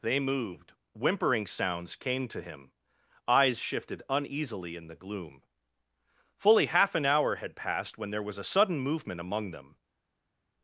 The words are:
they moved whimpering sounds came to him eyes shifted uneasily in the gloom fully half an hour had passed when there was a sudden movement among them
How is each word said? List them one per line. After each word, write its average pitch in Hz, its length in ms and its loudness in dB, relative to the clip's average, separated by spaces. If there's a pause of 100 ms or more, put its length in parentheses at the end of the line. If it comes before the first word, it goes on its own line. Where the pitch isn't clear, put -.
they 123 180 0
moved 131 520 -2 (240)
whimpering 131 500 2
sounds 90 500 -4
came 131 340 -4
to 92 120 -6
him 76 320 -12 (560)
eyes 127 320 4
shifted 113 500 -6
uneasily 123 680 -4
in 82 100 -12
the 80 80 -12
gloom 90 480 -8 (920)
fully 202 300 8
half 180 280 2
an 151 100 2
hour 139 320 4
had 90 200 -8
passed 92 420 -4
when 101 120 -4
there 107 120 -2
was 101 160 -6
a 98 60 -8
sudden 185 340 2
movement 131 400 -4
among 98 320 -4
them 71 260 -14 (880)